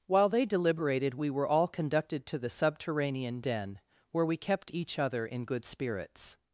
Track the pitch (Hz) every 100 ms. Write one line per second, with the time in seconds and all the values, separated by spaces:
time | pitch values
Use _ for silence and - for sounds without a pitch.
0 | - 190 202 226 240 196 170 165 151 131
1 | 139 127 147 135 139 151 170 - 151 156
2 | - 147 - 147 120 - 156 151 - 151
3 | 143 131 123 123 127 113 98 98 _ _
4 | _ 165 165 160 - 196 - 170 165 -
5 | 139 120 113 123 117 127 - - 131 101
6 | 78 - - - _